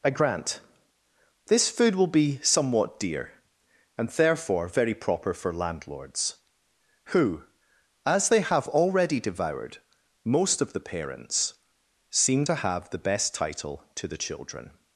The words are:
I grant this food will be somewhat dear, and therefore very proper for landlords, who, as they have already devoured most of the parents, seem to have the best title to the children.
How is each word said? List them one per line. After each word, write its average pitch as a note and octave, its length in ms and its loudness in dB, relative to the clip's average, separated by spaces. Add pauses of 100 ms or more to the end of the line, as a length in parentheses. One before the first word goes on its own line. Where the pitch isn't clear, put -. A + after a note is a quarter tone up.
I C#3 60 4
grant B2+ 520 -2 (840)
this A#3 220 4
food A#3 260 4
will F#3 120 4
be D3 340 2
somewhat B2+ 580 2
dear, D#2+ 340 -4 (640)
and A#2 120 -4
therefore D#3 600 2
very A2+ 240 2
proper F#2 400 -2
for - 200 -4
landlords, D2 840 -6 (720)
who, A2+ 360 2 (640)
as F#3 240 2
they A3 140 4
have D#3+ 280 0
already F3 500 2
devoured D#2+ 600 -6 (460)
most D#3 360 2
of B2+ 120 -2
the - 80 -4
parents, - 760 -6 (560)
seem C3 340 2
to D3+ 140 0
have F2+ 340 -4
the - 140 -8
best G2 280 0
title D2 520 -6 (100)
to - 140 -8
the D#2 100 -8
children. - 580 -12 (180)